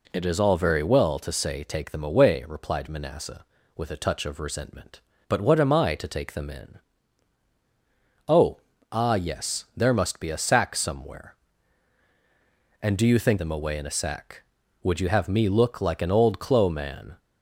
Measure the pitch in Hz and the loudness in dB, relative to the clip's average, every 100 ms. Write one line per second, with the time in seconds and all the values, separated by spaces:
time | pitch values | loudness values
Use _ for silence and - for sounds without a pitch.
0 | _ 92 87 85 104 90 85 78 78 135 | _ -4 -2 2 4 4 2 0 2 4
1 | 87 71 - - 80 71 76 78 - 78 | 4 0 -6 -4 -4 -6 -6 -8 -6 -8
2 | 73 101 131 71 - 78 - 76 71 78 | -2 4 4 4 -6 -14 -6 -6 -6 -10
3 | 71 73 - - - _ _ - 78 76 | -10 -12 -14 -14 -20 _ _ -12 -10 -4
4 | - - 80 73 73 - 67 - - - | -4 -4 -8 -8 -8 -8 -12 -16 -20 -20
5 | _ _ _ 98 104 156 139 156 113 76 | _ _ _ 0 4 4 4 2 2 -2
6 | - - 71 - 71 67 - - _ _ | -6 -8 -8 -8 -10 -12 -16 -20 _ _
7 | _ _ _ _ _ _ _ _ _ _ | _ _ _ _ _ _ _ _ _ _
8 | _ _ - 165 - - _ _ _ 110 | _ _ 4 6 6 0 _ _ _ -2
9 | 117 107 87 - - - - - 123 117 | 2 2 0 -6 -6 -8 -8 0 2 2
10 | 87 - 82 78 - 123 101 - - 69 | 0 -4 -6 -4 2 2 2 -4 -4 -6
11 | 69 - - _ _ _ _ _ _ _ | -12 -16 -18 _ _ _ _ _ _ _
12 | _ _ _ _ _ _ _ _ 107 98 | _ _ _ _ _ _ _ _ -2 2
13 | 113 120 120 101 80 78 76 76 73 - | 4 4 2 0 -2 -4 -4 -6 -6 -4
14 | 80 - _ - _ _ _ _ 92 85 | -4 -6 _ -20 _ _ _ _ -2 0
15 | 90 107 92 101 104 104 120 - 92 80 | 2 0 2 0 2 4 2 0 -4 -2
16 | 85 104 117 98 - 123 95 76 69 - | 2 4 4 0 2 4 4 0 -8 -10
17 | 50 85 _ _ | -16 -20 _ _